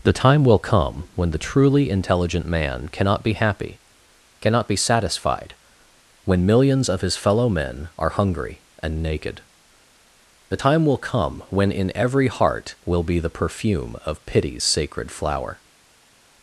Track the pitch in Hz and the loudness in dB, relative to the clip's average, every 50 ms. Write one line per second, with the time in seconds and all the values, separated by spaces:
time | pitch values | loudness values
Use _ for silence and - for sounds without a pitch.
0 | - 110 98 - - 127 143 151 139 123 110 90 - - - 98 73 62 55 67 | 4 2 2 4 4 4 6 6 6 6 6 4 4 2 2 2 2 0 -4 -8
1 | - - - - 90 85 78 78 - - - 139 135 139 135 143 143 - 101 98 | -12 -8 -4 -2 -2 0 -2 -4 -6 -2 2 4 4 4 4 4 2 2 0 -2
2 | 87 - 95 90 90 85 92 87 71 80 85 82 76 69 64 62 64 - - - | 0 2 0 2 2 0 -2 -4 -2 -2 -2 -2 0 -2 -4 -6 -8 -10 -4 -2
3 | 98 98 101 - - 117 104 - 117 107 98 - - - - - _ _ _ _ | 0 0 0 0 0 -4 0 0 0 0 0 -2 -8 -10 -10 -18 _ _ _ _
4 | _ _ _ _ _ _ _ _ - 107 110 120 107 - 104 92 - - 117 117 | _ _ _ _ _ _ _ _ 0 2 2 2 0 0 -2 -2 0 0 0 0
5 | 98 87 - - - 73 65 - - - - _ _ _ _ _ _ _ _ _ | 0 -2 -6 -2 -2 -2 -2 -2 -8 -18 -20 _ _ _ _ _ _ _ _ _
6 | _ _ _ _ _ 101 92 90 87 98 110 120 135 139 135 135 127 - 92 90 | _ _ _ _ _ 0 2 2 4 4 4 4 4 4 2 2 0 0 -2 -2
7 | - 90 - - - 104 104 117 123 123 98 80 69 65 60 67 78 87 _ - | -2 -4 -4 0 0 2 2 2 2 0 0 0 -2 -4 -6 -10 -12 -14 _ -4
8 | 80 80 - - 101 98 85 73 62 - - - _ _ _ - - 80 78 80 | -4 -2 0 0 0 0 0 -2 -6 -10 -12 -16 _ _ _ -8 -6 -4 -4 -2
9 | 80 80 78 76 - - - - - _ _ _ _ _ _ _ _ _ _ _ | -2 -4 -4 -4 -6 -8 -10 -10 -18 _ _ _ _ _ _ _ _ _ _ _
10 | _ _ _ _ _ _ _ _ _ _ 95 - - 139 151 165 160 147 131 - | _ _ _ _ _ _ _ _ _ _ -8 2 4 4 4 6 4 2 2 0
11 | - - - 120 85 69 64 - - - 95 95 98 101 - - 95 92 - - | -2 -4 -2 -2 -2 -2 -4 -10 -10 -4 0 0 2 2 0 -2 -2 -2 -2 -2
12 | 117 123 131 139 135 123 - - 104 71 62 53 - - - _ _ 85 87 87 | -2 0 2 2 0 0 0 0 0 0 0 -2 -10 -14 -18 _ _ 0 0 0
13 | 82 87 87 87 80 82 - - 85 82 - - - 110 101 78 60 58 55 - | 0 0 -2 -2 -2 -4 -4 -4 -4 -4 -4 -4 -2 -2 -2 -2 -4 -6 -12 -8
14 | - - 76 - _ - - 110 85 71 60 60 - - - 85 76 - - - | -8 -8 -8 -8 _ 0 0 0 0 0 -6 -4 -2 -2 0 -2 -2 -4 -6 -10
15 | - - - - 80 76 71 67 62 50 50 - _ _ _ _ _ _ _ _ | -10 -10 -8 -6 -4 -2 -2 -4 -6 -8 -12 -16 _ _ _ _ _ _ _ _
16 | _ _ _ _ _ _ _ _ | _ _ _ _ _ _ _ _